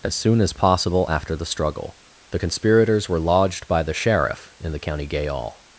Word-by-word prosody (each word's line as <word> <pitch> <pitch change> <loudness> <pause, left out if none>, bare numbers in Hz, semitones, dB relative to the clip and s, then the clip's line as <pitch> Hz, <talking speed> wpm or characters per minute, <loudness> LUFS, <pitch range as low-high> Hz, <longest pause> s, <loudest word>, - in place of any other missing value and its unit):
As - - -2
soon 115 +1 +3
as 100 - +2
possible 90 -2 +2
after 80 0 -2
the 85 +1 -8
struggle, 75 -3 -4 0.3
the - - -3
conspirators 110 -1 +3
were 85 -3 -1
lodged 90 +3 +2
by 80 -2 +2
the 80 0 -4
sheriff - - 0
in 80 -2 -7
the 75 - -7
county 75 -1 -6
gaol. 75 -1 -6
85 Hz, 185 wpm, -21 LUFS, 80-95 Hz, 0.3 s, soon